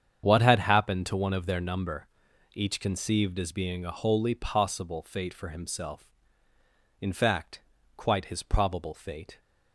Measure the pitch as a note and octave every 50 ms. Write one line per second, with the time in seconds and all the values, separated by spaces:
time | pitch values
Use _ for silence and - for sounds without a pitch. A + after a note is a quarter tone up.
0 | _ _ _ _ - G2+ G#2 A2+ A#2 B2 A#2+ G#2+ F2 G2 G#2 G#2+ G#2+ - G2 F#2
1 | F2+ - G2 F#2+ G2 F#2+ F#2+ F#2+ F2 F#2 F2+ F2 F2+ F2+ F2+ F#2+ F#2 E2+ D#2 C#2
2 | - _ _ _ _ _ _ _ _ _ _ - G#2 G2 - - - G2+ F#2+ -
3 | - - A2 G#2+ G#2 F#2+ F2+ F#2+ F2+ E2 - G2 F#2 F2+ F2+ F2+ F2+ F2 - -
4 | - A2 A2 A2 A2 A#2+ A#2 - - - - G#2+ G2+ F#2 - - F#2 E2+ E2+ D#2+
5 | - - - G2 F#2 F2 - - - E2+ D#2+ F2 E2+ - - - F2 D2+ D2+ -
6 | - _ _ _ _ _ _ _ _ _ _ _ _ _ _ _ _ _ _ _
7 | G2+ G2 F#2 - A#2+ A2+ G2+ E2 - _ - - _ _ _ _ _ _ _ -
8 | - - G#2 G2 F#2 - F2 E2+ - _ - - G2+ F#2+ F#2 F2 - - - -
9 | - - D2 D#2 - - - - _ _ _ _ _ _